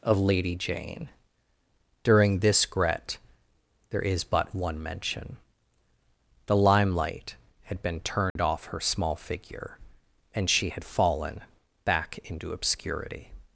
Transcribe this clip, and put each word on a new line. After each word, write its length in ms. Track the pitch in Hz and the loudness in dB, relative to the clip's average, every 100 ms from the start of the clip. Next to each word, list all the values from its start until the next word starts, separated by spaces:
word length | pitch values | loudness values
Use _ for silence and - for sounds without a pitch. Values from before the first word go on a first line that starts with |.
Of 160 | 117 101 | 2 2
Lady 360 | 98 92 90 | 4 2 0
Jane, 540 | 87 - - 76 - - - _ _ _ _ _ _ _ _ | -4 -6 -6 -8 -12 -14 -16 _ _ _ _ _ _ _ _
during 360 | - 107 104 95 | 6 6 6 4
this 260 | 107 101 | 4 4
gret, 540 | - - 85 82 - - - _ _ _ _ _ _ | 0 0 0 -2 -8 -16 -16 _ _ _ _ _ _
there 100 | 104 | -4
is 220 | 98 90 | 0 -2
but 320 | - 82 - | 0 0 0
one 260 | 92 87 78 | -4 -4 -4
mention. 560 | 78 85 - - - 139 _ _ _ _ _ _ _ _ _ _ - | -8 -8 -8 -8 -10 -16 _ _ _ _ _ _ _ _ _ _ 0
The 80 | |
limelight 800 | 104 101 101 98 87 78 - - - _ _ | 6 8 6 4 0 -2 -6 -14 -18 _ _
had 180 | - 101 | -10 -6
been 160 | - 85 | -6 -6
turned 420 | - - 95 - | -4 -2 -2 0
off 240 | 82 80 | -2 -2
her 140 | - 82 | -6 -6
small 360 | - - 82 | -4 -2 -2
figure, 600 | 82 - 82 - - - - - - _ _ _ | -4 -6 -8 -8 -12 -12 -14 -20 -20 _ _ _
and 160 | 110 92 | -4 0
she 200 | - 92 | 0 0
had 160 | - | -6
fallen 560 | - - 90 76 73 - - _ _ _ | -6 2 2 2 -6 -10 -18 _ _ _
back 320 | - 82 78 - | 0 0 -2 -12
into 260 | - 80 87 | -10 -8 -8
obscurity. 760 | 87 - - - 73 - - - - - | -4 -4 -4 -4 -6 -8 -12 -14 -20 -20